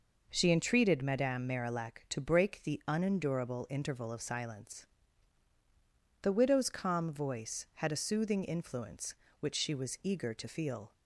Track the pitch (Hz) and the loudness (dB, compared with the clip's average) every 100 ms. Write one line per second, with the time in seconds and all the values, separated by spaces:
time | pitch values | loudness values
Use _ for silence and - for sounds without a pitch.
0 | _ _ _ - 180 165 - 240 220 147 | _ _ _ 2 6 6 4 4 6 4
1 | 139 135 135 127 127 127 120 120 113 - | 2 0 0 0 -2 -2 -2 -4 -6 -12
2 | _ - 135 170 196 - - 147 - 156 | _ -6 4 4 4 -2 -6 -4 -2 0
3 | 190 196 147 131 123 123 - 139 147 127 | 2 2 0 0 -2 -4 -4 -4 -4 -4
4 | 113 117 - 120 117 104 107 - - _ | -6 -6 -6 -6 -6 -10 -14 -16 -18 _
5 | _ _ _ _ _ _ _ _ _ _ | _ _ _ _ _ _ _ _ _ _
6 | _ _ 202 196 254 277 240 - 185 175 | _ _ 2 4 6 6 2 -2 0 0
7 | 165 147 143 120 113 - - - 156 151 | -2 -2 -4 -4 -6 -10 -12 -4 -2 -2
8 | - 214 220 202 - 165 - 123 110 - | -2 0 2 0 0 -4 -4 -6 -8 -10
9 | - - _ _ 147 - - 143 127 - | -12 -12 _ _ -4 -2 -2 -2 -4 -4
10 | 190 185 120 110 120 - 151 117 101 _ | -2 -2 -2 -4 -8 -4 -4 -4 -10 _